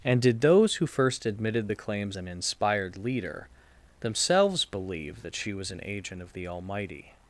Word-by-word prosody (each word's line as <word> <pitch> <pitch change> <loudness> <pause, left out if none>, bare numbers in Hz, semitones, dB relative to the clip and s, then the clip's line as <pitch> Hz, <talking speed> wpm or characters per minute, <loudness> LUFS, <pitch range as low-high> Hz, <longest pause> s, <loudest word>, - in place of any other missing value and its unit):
And 125 -2 +4
did 120 -2 +4
those 195 +8 +7
who 165 - 0
first 130 -3 +1
admitted 110 0 -2
the 105 - -2
claims 100 -1 -5
an 90 -1 -9
inspired 95 +1 -1
leader, 120 +4 -5 0.5
themselves 175 - +4
believe 95 -7 -8
that - - -10
she 105 - -4
was 95 -1 -6
an 90 - -11
agent 95 -2 -8
of 90 - -17
the 90 -1 -9
Almighty? 95 +2 -9
100 Hz, 175 wpm, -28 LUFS, 95-125 Hz, 0.5 s, those